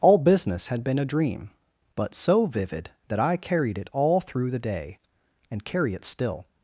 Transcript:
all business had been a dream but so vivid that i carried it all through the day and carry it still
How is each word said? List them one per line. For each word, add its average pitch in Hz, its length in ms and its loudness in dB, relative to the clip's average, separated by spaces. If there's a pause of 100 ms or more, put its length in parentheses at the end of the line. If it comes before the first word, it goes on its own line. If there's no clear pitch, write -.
all 190 160 8
business 147 500 2
had 120 160 -4
been 131 140 0
a 143 80 0
dream 131 460 -2 (440)
but - 200 -4
so 214 320 2
vivid 95 420 -4 (200)
that 104 100 -2
i 160 160 2
carried 147 420 -2
it 98 140 -10
all 160 300 2
through 123 280 -4
the 123 80 -4
day 101 400 -6 (520)
and 107 160 -8
carry 147 280 -2
it - 120 -10
still 107 400 -6 (180)